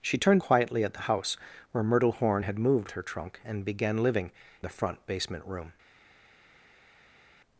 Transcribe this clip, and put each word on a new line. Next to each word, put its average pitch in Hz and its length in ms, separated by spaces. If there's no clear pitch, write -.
She - 160
turned 190 260
quietly 120 460
at 101 100
the - 140
house 101 300
where 113 120
Myrtle 120 280
Horn 104 320
had 101 160
moved 117 340
her 90 120
trunk, - 400
and 104 220
began 107 380
living 107 280
the 90 60
front - 380
basement 92 400
room. 87 260